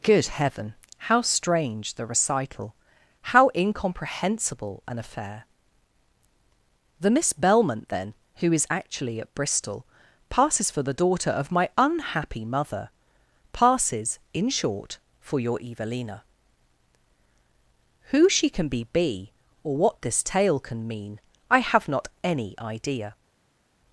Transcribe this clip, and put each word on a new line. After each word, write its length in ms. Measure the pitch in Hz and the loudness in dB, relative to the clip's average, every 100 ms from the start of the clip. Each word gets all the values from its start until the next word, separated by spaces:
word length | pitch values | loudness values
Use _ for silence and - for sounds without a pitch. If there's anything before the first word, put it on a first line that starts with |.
Good 220 | - 202 | 6 6
Heaven, 480 | - - 143 - 107 - - - | 4 -2 -2 -2 -12 -14 -20 -14
how 240 | - 233 | 0 2
strange 720 | 233 - - 170 139 110 104 | 2 -2 2 0 0 -6 -8
the 140 | - 113 | -10 -2
recital! 680 | 117 - 139 135 - 107 _ _ _ _ _ | 0 0 0 -4 -8 -12 _ _ _ _ _
how 300 | - 240 269 | 4 6 6
incomprehensible 1300 | 165 196 214 185 180 143 - 185 220 - 131 104 95 - | 4 0 0 -4 -4 -10 -4 -2 -2 -4 -6 -10 -10 -8
an 100 | 117 | -8
affair! 480 | - - 101 107 - _ _ _ _ _ _ _ _ _ _ _ _ _ _ _ | -8 -10 -10 -12 -20 _ _ _ _ _ _ _ _ _ _ _ _ _ _ _
The 120 | 190 | 2
Miss 220 | 254 - | 2 2
Belmont 560 | - 180 226 185 110 - | 2 4 6 4 -2 -4
then 260 | 92 98 - _ - | -6 -6 -12 _ -2
who 140 | 175 | 2
is 160 | 160 - | 2 0
actually 500 | 175 - - 127 113 | -4 -4 -6 -6 -6
at 140 | 110 | -8
Bristol, 520 | - 139 - - 104 - _ _ _ _ | -6 -2 -2 -4 -10 -12 _ _ _ _
passes 400 | - 294 - 202 | 2 2 2 -2
for 140 | - | -2
the 100 | 135 | -2
daughter 360 | 135 180 180 156 | 2 2 2 0
of 200 | 117 147 | -2 0
my 180 | 175 180 - | 0 0 2
unhappy 680 | 277 339 - - 147 113 | 2 0 -4 -6 -6 -8
mother! 460 | 110 131 147 98 - _ _ _ _ _ _ | -4 -4 -4 -6 -8 _ _ _ _ _ _
passes, 680 | - 240 254 - 117 110 - _ | 2 4 4 0 -2 -6 -8 _
in 180 | - 233 | -2 -2
short, 480 | - 135 101 - - _ _ | 0 -2 -4 -10 -16 _ _
for 200 | - 143 | -4 -2
your 180 | 120 120 | 0 -4
Evelina! 600 | 120 113 110 123 117 98 _ _ _ _ _ _ _ _ _ _ _ _ _ _ _ _ _ _ - | -6 -8 -6 -6 -6 -10 _ _ _ _ _ _ _ _ _ _ _ _ _ _ _ _ _ _ 0
Who 180 | 277 370 | 6 6
she 220 | - 302 | 6 0
can 180 | - 151 | 0 -2
be 160 | 123 117 | -2 0
be, 380 | 170 170 95 95 _ _ _ | 0 0 -2 -10 _ _ _
or 140 | 156 139 | -6 2
what 260 | 202 - | 2 2
this 200 | 123 - | -4 -4
tale 360 | - 190 202 139 | 0 2 2 2
can 280 | - 117 113 | -2 -8 -6
mean, 340 | 110 104 104 _ _ _ | -8 -10 -14 _ _ _
I 120 | 254 | 2
have 280 | 233 220 - | 4 2 2
not 200 | 139 - _ | -4 -4 _
any 320 | 180 151 104 - | -2 -2 -4 -8
idea. 580 | 113 110 - 131 104 - _ _ _ _ _ _ _ | -8 -6 -4 -4 -6 -14 _ _ _ _ _ _ _